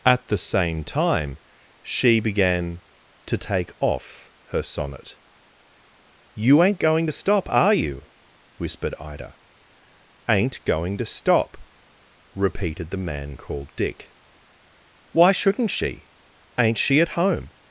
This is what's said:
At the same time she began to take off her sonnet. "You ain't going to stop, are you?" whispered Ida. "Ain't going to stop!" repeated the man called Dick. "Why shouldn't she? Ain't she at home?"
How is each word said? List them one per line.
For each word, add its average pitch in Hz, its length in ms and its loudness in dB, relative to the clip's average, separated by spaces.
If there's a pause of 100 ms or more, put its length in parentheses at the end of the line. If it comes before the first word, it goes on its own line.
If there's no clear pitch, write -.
At 127 260 2
the 104 80 2
same 82 460 0
time 90 540 -2 (440)
she - 380 2
began 90 640 0 (460)
to 117 100 -2
take 92 420 -4
off - 520 -4 (140)
her 78 180 -2
sonnet. - 560 -8 (1120)
"You 135 300 4
ain't 196 160 2
going 160 280 2
to 156 40 -2
stop, - 380 0
are 156 240 4
you?" 73 380 -4 (460)
whispered 80 420 -4
Ida. 73 360 -12 (920)
"Ain't 113 360 0
going 90 340 0
to - 60 -4
stop!" - 520 0 (800)
repeated 90 560 -2
the 98 60 -4
man 71 400 -6
called 71 380 -8
Dick. - 400 -6 (960)
"Why 175 200 6
shouldn't 196 400 0
she? - 380 -6 (500)
Ain't 113 180 2
she 139 240 2
at 165 80 2
home?" 147 420 -2 (200)